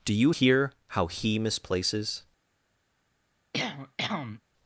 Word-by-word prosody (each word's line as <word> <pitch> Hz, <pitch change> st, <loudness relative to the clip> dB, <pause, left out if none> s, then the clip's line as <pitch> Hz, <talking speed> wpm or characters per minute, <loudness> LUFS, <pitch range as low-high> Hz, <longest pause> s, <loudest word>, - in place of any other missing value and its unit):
Do 105 Hz, -, 0 dB
you 115 Hz, -, +6 dB
hear 135 Hz, -3 st, +5 dB
how 85 Hz, -, 0 dB
he 110 Hz, +6 st, -1 dB
misplaces? 105 Hz, -1 st, -1 dB
110 Hz, 75 wpm, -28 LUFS, 105-130 Hz, -, you